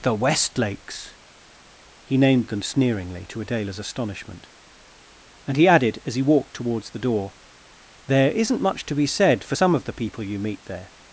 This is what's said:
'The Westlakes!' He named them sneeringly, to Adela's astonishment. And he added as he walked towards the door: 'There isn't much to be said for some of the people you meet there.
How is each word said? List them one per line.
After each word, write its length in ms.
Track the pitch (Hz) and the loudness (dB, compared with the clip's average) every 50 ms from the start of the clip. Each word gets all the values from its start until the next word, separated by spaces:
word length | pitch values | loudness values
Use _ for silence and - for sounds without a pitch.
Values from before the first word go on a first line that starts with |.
| - | 0
'The 120 | 131 113 | -2 -2
Westlakes!' 1000 | 104 120 139 156 - - - - 127 113 101 101 - - - - - - - - - - - - - - - - - - - - - - - - - - | 0 0 0 0 0 -2 -2 -2 -2 -2 -2 -4 -8 -14 -16 -16 -16 -16 -18 -20 -20 -20 -20 -20 -20 -20 -20 -20 -20 -20 -20 -20 -20 -20 -20 -20 -20 -6
He 140 | - 135 | -2 2
named 300 | 131 135 135 131 123 110 | 4 6 6 6 4 2
them 160 | - 110 104 - | 0 -6 -6 -6
sneeringly, 640 | - - 139 131 123 113 101 90 90 90 87 92 | -2 0 2 2 2 0 -2 -4 -8 -10 -10 -12
to 140 | - - 110 | -10 -10 -10
Adela's 360 | 107 - 123 113 104 98 92 | -6 -4 -4 -4 -4 -6 -8
astonishment. 720 | 104 101 - - - 120 104 95 - - - 92 85 - - - - - - - - - - - - - - - - - - - - - | -10 -10 -10 -8 -6 -6 -6 -6 -10 -12 -16 -16 -18 -18 -20 -20 -20 -20 -20 -20 -20 -20 -20 -20 -20 -20 -20 -20 -20 -20 -20 -20 -12 -6
And 120 | - 135 | -4 2
he 100 | 139 165 | 4 6
added 340 | 185 175 151 127 113 110 - - | 6 6 6 6 2 -2 -2 -8
as 100 | - 110 | -6 -4
he 80 | 127 135 | 0 2
walked 320 | 139 151 139 - - - | 4 4 4 2 -2 -10
towards 340 | - 123 120 117 110 104 - | -6 -4 -2 -2 -2 -6 -8
the 100 | - 107 | -10 -4
door: 360 | 113 127 113 104 98 95 - - - - - - - - - - - - - - - | -2 0 0 0 -2 -6 -12 -18 -20 -20 -20 -20 -20 -20 -20 -20 -20 -20 -20 -18 -2
'There 240 | - 135 135 135 143 | 2 4 4 4 4
isn't 300 | - - 226 - 262 - | 2 0 0 0 0 0
much 240 | - 190 - - - | 0 -2 -2 -4 -8
to 80 | - 147 | -4 -2
be 100 | 143 147 | 0 0
said 380 | 143 - - 202 170 127 101 - | 0 2 2 4 4 4 2 0
for 120 | - | -6
some 220 | 135 - 190 185 170 | 0 2 4 4 4
of 100 | 127 - | 2 0
the 80 | - | -6
people 300 | - - 117 104 - - | -6 -6 -6 -6 -6 -8
you 160 | 107 98 104 98 | -8 -6 -6 -4
meet 280 | 101 110 101 - - | -4 -6 -6 -8 -10
there. 260 | - 95 87 95 - - - - - | -12 -12 -12 -12 -16 -20 -20 -20 -20